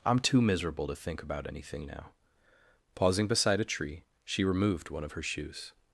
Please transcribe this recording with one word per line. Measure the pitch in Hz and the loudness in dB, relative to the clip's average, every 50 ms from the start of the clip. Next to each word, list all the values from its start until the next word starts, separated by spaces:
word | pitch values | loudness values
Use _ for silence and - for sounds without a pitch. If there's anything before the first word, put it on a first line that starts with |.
| _ | _
I'm | - 123 123 | 2 2 4
too | - - 135 127 | 4 4 4 6
miserable | 120 107 95 82 85 82 73 - 73 | 6 6 2 2 0 -4 -4 -4 -4
to | 69 69 | -4 -4
think | - - 90 82 - | -6 -6 -6 -6 -6
about | - 73 73 71 69 | -6 -6 -6 -6 -6
anything | - 73 73 73 - - 76 78 | -8 -10 -10 -10 -8 -8 -8 -8
now." | 71 71 73 76 - _ _ _ _ _ _ _ _ _ _ _ _ _ _ _ _ _ | -8 -10 -12 -14 -16 _ _ _ _ _ _ _ _ _ _ _ _ _ _ _ _ _
Pausing | - 95 92 92 98 107 | 4 4 4 6 4 2
beside | 104 117 - - 110 98 98 | 2 2 2 4 4 4 2
a | 110 | 2
tree, | - - - 80 73 76 - _ _ _ _ _ | -2 -2 -4 -4 -6 -8 -12 _ _ _ _ _
she | - - - 98 | -6 0 2 2
removed | 95 92 92 101 104 92 80 - - | 2 4 4 4 2 2 -2 -4 -8
one | 71 78 76 | -6 -6 -6
of | 76 | -6
her | - 82 | -6 -6
shoes. | 78 - - - - - - - - - _ _ _ _ | -6 -6 -6 -6 -8 -8 -10 -14 -16 -16 _ _ _ _